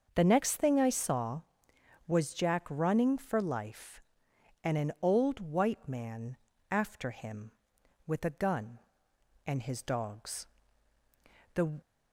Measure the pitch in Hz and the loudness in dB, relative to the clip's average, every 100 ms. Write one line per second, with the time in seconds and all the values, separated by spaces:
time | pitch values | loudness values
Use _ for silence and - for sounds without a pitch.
0 | _ - 175 247 - - 302 277 262 - | _ 4 6 6 4 0 4 4 4 2
1 | - 131 113 143 - _ _ _ _ - | -2 -2 -2 -6 -10 _ _ _ _ -20
2 | - 170 151 - 175 170 - 147 170 220 | 0 0 0 -2 0 0 -2 -2 2 4
3 | 254 269 - 226 185 120 107 - - - | 4 0 0 0 0 -4 -6 -14 -20 -20
4 | - _ _ _ _ _ - 156 147 - | -20 _ _ _ _ _ 0 0 0 0
5 | 180 208 269 262 165 160 208 220 - 127 | 4 4 2 -2 -4 0 0 0 -6 -6
6 | 117 113 117 127 _ _ _ 196 208 - | -6 -8 -10 -12 _ _ _ -2 -2 -6
7 | 127 - 110 107 110 _ _ _ _ _ | -8 -8 -10 -10 -12 _ _ _ _ _
8 | - 160 170 147 196 151 107 120 _ _ | -6 -4 -4 -2 -2 -2 -4 -14 _ _
9 | _ _ _ _ - 139 120 123 - 123 | _ _ _ _ -6 -4 -4 -8 -4 -4
10 | 107 104 - - - _ _ _ _ _ | -4 -8 -12 -12 -14 _ _ _ _ _
11 | _ _ _ - _ - 165 151 _ _ | _ _ _ -20 _ -2 0 -2 _ _
12 | _ | _